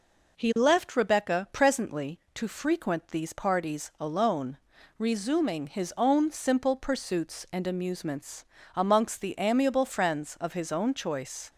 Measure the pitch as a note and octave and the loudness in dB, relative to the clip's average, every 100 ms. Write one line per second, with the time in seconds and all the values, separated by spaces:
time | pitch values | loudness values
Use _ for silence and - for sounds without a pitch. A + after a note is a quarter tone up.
0 | _ _ _ - A3+ A3+ C4 F4 - - | _ _ _ -2 0 4 6 6 4 0
1 | G3+ G#3 - F3 G3 - C#4 C4 G#3 D3 | 4 2 4 -2 -2 4 4 4 -4 -4
2 | C#3 E3+ _ - A3 - D4 E4+ - E3 | -6 -8 _ -8 -8 -4 0 0 0 -2
3 | _ D#3+ D#3+ - G3+ F#3 E3 D3+ - _ | _ -6 -6 -4 0 0 -2 -8 -10 _
4 | D#3 E3 A#3 D#3+ B2+ C#3+ _ _ - _ | -4 0 2 0 -4 -10 _ _ -20 _
5 | A3+ A3 G3+ D#4+ C#4+ D#3+ C#3+ G#3 F3 - | -2 -2 0 0 0 -2 -6 -6 -6 0
6 | B3 D4 D4+ - - C4 C4 C4 - C4 | 2 4 2 -2 0 2 2 -2 -2 -4
7 | - F3+ D#3+ - - F3+ F3+ F3+ F3+ F3+ | -2 -2 -2 -10 -8 -4 -4 -2 -4 -4
8 | D#3+ C#3+ - - - - - - F#3+ G#3+ | -6 -6 -10 -18 -20 -20 -8 -2 4 4
9 | A3 - G3 - G#3 B3 C4+ C4 C4 - | 4 -4 -8 -2 0 4 4 2 0 0
10 | F3+ D3+ D3+ - E3+ F3+ D#3+ D#3+ A3+ C4+ | 0 0 -6 -8 -6 -4 -4 -2 -2 -2
11 | F3+ C#3 B2+ - - | -4 -4 -6 -12 -14